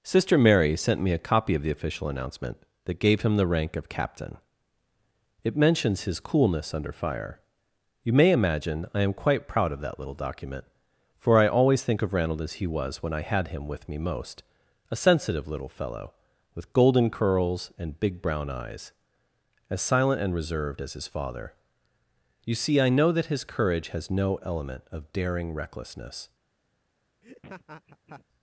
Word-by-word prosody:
Sister 185 -1 +4
Mary 105 - +7
sent - - 0
me 95 0 0
a 85 - 0
copy 110 +5 +2
of 80 - -1
the 80 - -3
official 75 0 -5
announcement, 65 -2 -7 0.3
that 90 -1 -6
gave 105 0 +4
him 110 -3 +2
the 100 - +4
rank 80 -3 -1
of - - -6
captain. - - -7 1.1
It 115 - -2
mentions 150 - +3
his 95 -5 -4
coolness 105 - +1
under 75 -2 -5
fire. - - -6 0.6
You 115 - -2
may 150 +9 +8
imagine 80 - 0
I 100 - -1
am 100 0 +1
quite 140 +6 0
proud 100 -8 0
of 70 0 -8
that 75 - -8
little - - -10
document, 70 -1 -9 0.5
for 115 -1 +6
I 110 -1 +8
always 130 +3 +4
think 115 -5 -1
of - - -2
Ranald 80 -4 -1
as 80 - -6
he 100 - -5
was 75 -6 -5
when 80 -1 -4
I 75 - -3
had - - -2
him 70 +1 -9
with 75 -1 -10
me 75 - -8
most, 85 +1 -6 0.5
a - - -4
sensitive 150 - +3
little 70 -4 -8
fellow - - -9 0.4
with - - -13
golden 125 -2 +6
curls 90 -4 0
and 80 -2 -9
big 95 -3 -2
brown 75 -5 -3
eyes, 65 -2 -10 0.8
as - - -3
silent 130 +1 +3
and 95 -3 -2
reserved 75 -4 -4
as - - -8
his - - -8
father. - - -8 0.9
You 115 - -2
see 140 +5 +3
I 130 - +5
know 150 +6 +5
that 165 -1 -1
his 145 -5 -3
courage 85 -3 -1
has 85 - -8
no 95 0 0
element 75 -7 -7
of 80 0 -13
daring 90 -3 -3
recklessness. 75 -2 -11
90 Hz, 170 wpm, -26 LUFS, 75-115 Hz, 1.1 s, may